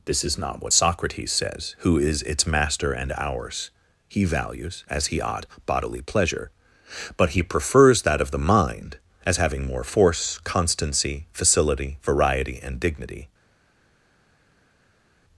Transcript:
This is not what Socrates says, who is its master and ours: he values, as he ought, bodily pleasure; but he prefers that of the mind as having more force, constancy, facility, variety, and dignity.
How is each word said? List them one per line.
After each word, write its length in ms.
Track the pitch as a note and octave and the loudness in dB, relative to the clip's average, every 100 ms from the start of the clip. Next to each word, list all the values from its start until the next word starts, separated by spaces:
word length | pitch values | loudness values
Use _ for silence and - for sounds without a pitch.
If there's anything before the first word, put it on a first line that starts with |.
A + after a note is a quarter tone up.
This 180 | - C#2+ | -2 -2
is 140 | C#2+ - | -2 -4
not 240 | C#2 - | -4 -8
what 120 | - | 0
Socrates 600 | - E2+ E2+ D#2+ - - | 2 2 0 -6 -6 -6
says, 420 | - G1+ G1+ - - | -4 -4 -8 -12 -2
who 200 | F#2 D#2+ | 2 4
is 240 | D2 D2 | 4 0
its 240 | - D2+ - | -2 -2 0
master 460 | D2+ D2 - C#2+ | 0 0 -2 -2
and 200 | B1+ C2+ | -4 -6
ours: 580 | - C#2+ B1+ A#1 - - _ _ _ _ | -4 -4 -6 -8 -10 -12 _ _ _ _
he 160 | G#2+ | 0
values, 600 | F#2 D#2 A1+ A#1+ - - - | 0 0 -4 -8 -10 -12 -6
as 180 | C#2+ - | -4 -2
he 140 | D2+ | -2
ought, 260 | A1+ G#1+ - - - | -4 -6 -10 -12 -4
bodily 340 | C2 A#1 A#1+ | -2 -2 -8
pleasure; 500 | - A2 F2+ - - _ _ _ - - - - | -2 0 0 -2 -10 _ _ _ -18 -14 -14 0
but 140 | F2+ | 2
he 120 | F2+ | 2
prefers 600 | E2+ D2+ - C3 C3+ A2+ | 0 -2 4 8 8 6
that 180 | - D2 | 2 0
of 100 | C#2+ | 0
the 80 | C#2 | 0
mind 600 | D#2 G#2+ C#2 G#1 - - _ _ - | 4 4 4 -4 -14 -18 _ _ -4
as 100 | F2+ | 0
having 300 | D#2 C#2 C2+ | 0 -2 -4
more 180 | B1+ | -6
force, 540 | B1 A2 F2+ E2 - - | -2 6 6 6 -6 -8
constancy, 800 | - F#2 E2+ - D2+ C#2+ D2 C#2 - | -2 0 0 -2 -2 -2 -4 -6 -12
facility, 680 | - D#2 - D2+ C#2 C2+ C#2 | 0 2 4 2 0 -4 -6
variety, 560 | - C#2+ C#2 C2+ B1+ A#1+ | 0 2 2 2 -4 -8
and 180 | C2+ B1 | -10 -4
dignity. 480 | E2+ C#2+ A#1 G1+ - _ _ _ _ _ _ _ _ _ _ _ _ _ _ _ _ _ _ _ _ | -4 -4 -12 -14 -16 _ _ _ _ _ _ _ _ _ _ _ _ _ _ _ _ _ _ _ _